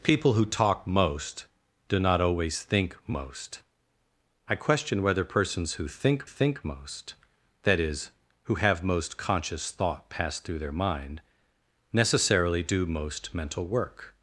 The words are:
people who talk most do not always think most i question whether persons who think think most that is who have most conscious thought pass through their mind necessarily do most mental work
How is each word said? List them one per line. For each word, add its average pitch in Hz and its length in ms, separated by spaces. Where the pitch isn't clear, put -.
people 147 300
who 107 120
talk 107 420
most 90 580
do 98 120
not 92 220
always 85 420
think 98 340
most 69 540
i 107 80
question 131 480
whether 95 200
persons 90 500
who 78 140
think 139 400
think - 400
most 69 520
that 95 160
is 78 300
who 107 140
have 92 280
most 90 320
conscious - 560
thought 85 400
pass 80 300
through 82 180
their 73 140
mind 76 500
necessarily 90 720
do 92 240
most 78 480
mental 85 320
work 104 440